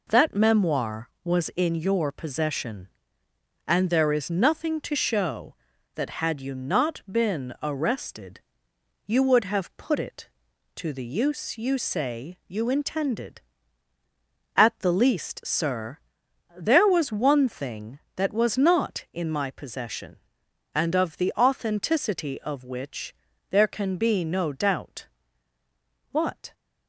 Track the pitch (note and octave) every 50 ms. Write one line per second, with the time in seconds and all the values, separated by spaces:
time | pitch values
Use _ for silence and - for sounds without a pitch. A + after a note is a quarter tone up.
0 | _ - - A#3+ D4+ - - G3+ G#3+ A3 A3 G#3+ F#3+ E3+ D3+ C3+ A#2+ A2 G#2+ A2
1 | A#2 _ _ _ _ E3+ F3 F3+ E3 - - E3+ F3+ E3+ E3+ E3 D#3 F#3+ G3 F#3
2 | D#3+ C#3+ - - - D3+ B2+ - D#3 D#3 - - - A#2+ G#2+ F#2+ F#2+ - _ _
3 | _ _ _ _ _ _ _ _ _ _ _ _ _ - E3+ F#3 F#3+ F3 F3 E3
4 | D#3 D3+ D3 D3+ C#3+ - E3+ F3 A3 C#4+ D#4+ - - D#4+ D#4+ D#4 - - - -
5 | - - A#3 G#3 F#3+ D3+ A#2 F#2+ D#2 - - _ _ _ _ _ _ _ _ -
6 | C#3 - - - E3 E3 D#3+ C#3 C3+ C3+ C3+ C3 C3 C3+ F3 A3+ C#4+ E4 D#4 -
7 | _ - F#3 A#3 A#3 A3 F#3 C#3+ B2+ B2 - - - D3+ C#3+ C3 D3 F#3+ C4 C4+
8 | - - - - G2+ F#2 F#2+ - _ _ _ _ _ _ _ _ _ _ _ _
9 | _ - G#3+ B3+ C4+ C4 C4 A#3+ G3+ F#3 G#3 G3+ F3+ - _ - - - D#4 -
10 | C3 - _ - - _ _ _ _ _ _ _ _ _ _ - - D#3+ C3+ C3
11 | B2 A#2 C3 F#3 C4 D4 C#4+ - - - - - A3 B3+ C4+ B3+ - - - F3
12 | C#3 B2 A#2 A#2 A#2+ E3 F3+ _ _ _ F3 G#3 A3+ A#3+ C4+ D4 C#4+ - - D#4
13 | D4+ C#4+ A#3 D3+ A2 E2+ - - _ _ _ _ _ _ _ _ _ _ _ _
14 | _ _ _ _ _ _ _ _ _ _ _ - G#3 A3+ _ _ - F#3 F3 F#3+
15 | A#3+ C4+ A3+ D#3+ - - - - - - - - E3 C#3+ B2+ A2+ A2 A2+ C#3+ _
16 | _ _ _ _ _ _ _ _ _ _ F3 F#3 E3+ G3 B3 E4 G#4 G4+ F#4 F4
17 | D4 - A3 G3+ A#3 C4+ D4 D4 C#4 A#3+ - - C#3+ B2+ A2+ G#2+ G#2+ G#2+ C3 -
18 | _ _ _ - G3 G3 G#3 A3 A#3 A#3 - B3+ C#4 E4 F4+ D#4 F#3+ - _ -
19 | - _ - - E3+ D#3+ D#3 D3 C#3 C3 - - D3+ B2 - C3 A#2+ A2+ - -
20 | - E2 F2 - _ _ _ _ _ _ _ _ _ _ _ D3 E3 E3 E3 F#3
21 | F#3 E3 - - F#3 F#3 - - A#3+ C4 C4+ - - A3 G#3+ G#3 - - D#4+ D4+
22 | - - F#3+ - - C#3+ C3+ - - D3+ D3 C3 B2+ B2 B2+ B2 C3+ - - -
23 | - - _ _ _ _ _ _ _ _ - G3 G#3+ G3+ - - G3+ F#3+ F#3+ E3+
24 | A3 A#3 A3 F#3 E3+ D#3+ E3+ F#3+ F3+ D3+ C#3 - - G3+ F3+ B2+ F#2 _ _ -
25 | - _ _ _ _ _ _ _ _ _ _ _ _ _ _ _ _ _ _ _
26 | _ _ - D4+ E4+ - - _ - - _ _ _ _ _ _ _